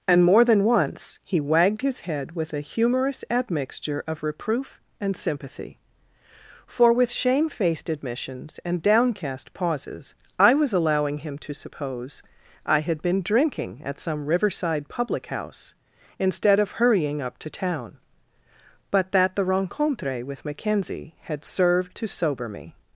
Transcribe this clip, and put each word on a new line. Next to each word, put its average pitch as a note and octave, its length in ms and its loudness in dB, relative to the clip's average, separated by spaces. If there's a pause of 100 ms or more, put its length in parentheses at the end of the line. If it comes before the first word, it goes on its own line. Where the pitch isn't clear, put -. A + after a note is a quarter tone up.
And F3+ 180 6
more G3+ 180 8
than G#3+ 220 4
once G#3 580 0
he - 160 0
wagged E3 420 2
his C4 200 -2
head D3+ 320 -4
with E3 200 -4
a D3 80 -4
humorous B3 680 -2
admixture D3+ 800 -2
of D#3+ 160 -6
reproof A3 580 -4 (180)
and G3 160 -2
sympathy; - 600 -6 (880)
for A#3 260 4
with A#3+ 200 2
shamefaced B3+ 760 0
admissions C3+ 760 -6
and F3 160 -2
downcast G#3 720 0
pauses D3+ 640 -6 (240)
I A3 160 8
was C#4+ 180 0
allowing D3+ 460 2
him C#3+ 200 -8
to - 140 -8
suppose C3+ 720 -8 (420)
I D3+ 140 2
had D#3 220 -2
been F3+ 200 0
drinking F3+ 600 0
at C#3+ 160 -6
some D3+ 260 -4
riverside E3 640 0
public G#3+ 380 -4
house - 480 -8 (420)
instead G3 420 2
of G#3 140 -2
hurrying D#3+ 480 2
up B2+ 180 -6
to - 100 -8
town, D#3 480 -4 (920)
but F#3+ 220 2
that F#3 240 4
the G3 100 0
rencontre F#3 800 0
with C#3 220 -10
Mackenzie D3+ 760 -4
had D3+ 240 -6
served F3+ 500 2
to A3+ 120 -6
sober C3+ 420 -2
me. E2 240 -10 (220)